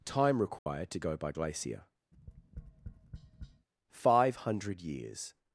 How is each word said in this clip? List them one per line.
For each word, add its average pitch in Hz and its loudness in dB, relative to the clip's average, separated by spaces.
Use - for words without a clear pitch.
Time 139 4
required 73 -4
to - -6
go 80 -2
by 73 -4
glacier, 76 -6
FIVE 123 4
HUNDRED 101 -4
YEARS! 64 -8